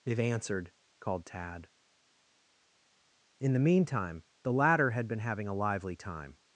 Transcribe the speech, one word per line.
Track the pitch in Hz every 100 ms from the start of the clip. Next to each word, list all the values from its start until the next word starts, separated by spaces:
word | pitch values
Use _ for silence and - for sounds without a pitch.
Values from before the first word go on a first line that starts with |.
"They've | - 113
answered," | 120 117 - 95 87 _ _ _
called | - 92
Tad. | 85 92 87 87 82 _ _ _ _ _ _ _ _ _ _ _ _ _ _ _ _ _
In | 135
the | 127
meantime | 147 185 175 123 90 82 _ _
the | 127
latter | 127 147 165 135
had | 117 113
been | 113
having | 117 104 104
a |
lively | 98 104 101 92
time. | 87 101 80 71 76 _